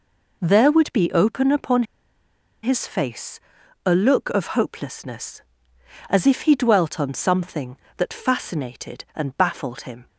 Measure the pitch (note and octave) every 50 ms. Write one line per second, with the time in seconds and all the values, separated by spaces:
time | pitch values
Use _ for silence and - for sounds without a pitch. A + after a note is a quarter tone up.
0 | _ _ _ _ _ _ _ _ F3+ E3 G3 G#3 A#3+ D4 D4 D#4+ D4+ - - G3+
1 | F3 - - E3 F#3 A3 - - B3+ C4+ C#4+ C#4+ - - B3 B3 A#3 - _ _
2 | _ _ _ _ _ _ _ _ _ _ _ _ - A3+ C4+ - - - - G3
3 | D3 B2 A2 - - - - - _ _ _ _ _ _ _ _ _ F#3 F3 F#3
4 | G3 B3 C#4+ - _ - - G3+ E3+ - - A#3+ G#3+ - - - C#3+ C3 - -
5 | - C3 A#2 A2 - - - - _ _ _ _ _ _ _ _ _ _ - -
6 | - - - F#3+ E3+ C#4 B3+ - - D#4 D4 - B3 A3+ A3 F#3+ E3+ D3+ - -
7 | D3 C3 C3+ - - F#3+ F3+ F#3 F3 - - D3+ C3 B2 B2 _ _ _ _ -
8 | F3 - - - - B3+ B3+ B3 - - F3+ D#3 C3+ A#2+ A#2+ - - - A2 -
9 | - _ _ - D3 C3+ - - F#3 F3 - - - B2 A#2 - - C3+ A#2 B2
10 | A#2+ _ _